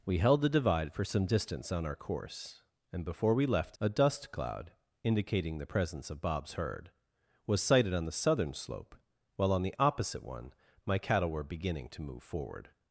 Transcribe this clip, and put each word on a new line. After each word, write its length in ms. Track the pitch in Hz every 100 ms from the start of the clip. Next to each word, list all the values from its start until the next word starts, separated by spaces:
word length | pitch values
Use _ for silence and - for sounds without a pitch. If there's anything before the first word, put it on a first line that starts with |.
We 140 | - 90
held 240 | 110 147
the 80 | 143
divide 440 | 151 120 82 80
for 120 | -
some 220 | 98 104 92
distance 440 | 110 - 80 -
on 140 | 87
our 100 | 80
course, 640 | 71 - 80 - - - - _ _ _
and 140 | 90
before 300 | 82 82 110
we 100 | 117
left 320 | 139 95 - -
a 80 | 107
dust 440 | 104 139 - -
cloud, 400 | - 62 50 - _ _ _
indicating 560 | 113 107 98 101 82 80
the 80 | 69
presence 420 | 104 85 76 -
of 140 | 76
Bob's 300 | 87 76 -
herd, 380 | - 76 50 80 _ _ _ _ _
was 160 | - 101
sighted 320 | - 135 107
on 120 | 90
the 60 | 82
southern 440 | - 156 147 76
slope, 400 | 67 - 52 - - _ _ _
while 160 | - 95
on 100 | 92
the 140 | 92 -
opposite 460 | 139 - 101 -
one 300 | 58 60 64 _ _ _ -
my 100 | 95
cattle 320 | - 107 87
were 140 | 78
beginning 460 | 73 82 90 80 60
to 120 | -
move 220 | 73 62
forward. 480 | - 85 60 50 - _ _